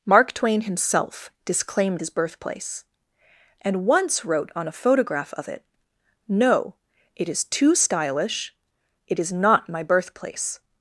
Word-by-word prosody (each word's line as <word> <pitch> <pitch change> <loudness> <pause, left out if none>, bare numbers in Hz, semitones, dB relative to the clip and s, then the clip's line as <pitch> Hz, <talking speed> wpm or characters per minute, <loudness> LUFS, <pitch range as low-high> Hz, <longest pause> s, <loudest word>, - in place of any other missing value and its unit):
Mark 210 +4 +7
Twain 220 -3 +1
himself 190 -5 -1
disclaimed 195 -4 -1
his 165 -1 -6
birthplace, 165 0 -6 0.8
and 190 -1 -2
once 365 - +3
wrote 155 -3 -2
on 170 -1 -5
a 155 - -7
photograph 255 +6 +1
of - - -9
it: - - -11 0.6
"No, 230 +5 +2 0.4
it - - -5
is - - 0
too 300 +4 +4
stylish, 165 - +1 0.5
it - - -3
is 175 0 -1
not 195 +2 +4
my 165 -1 -6
birthplace." 185 - -2
195 Hz, 135 wpm, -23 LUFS, 170-240 Hz, 0.8 s, Mark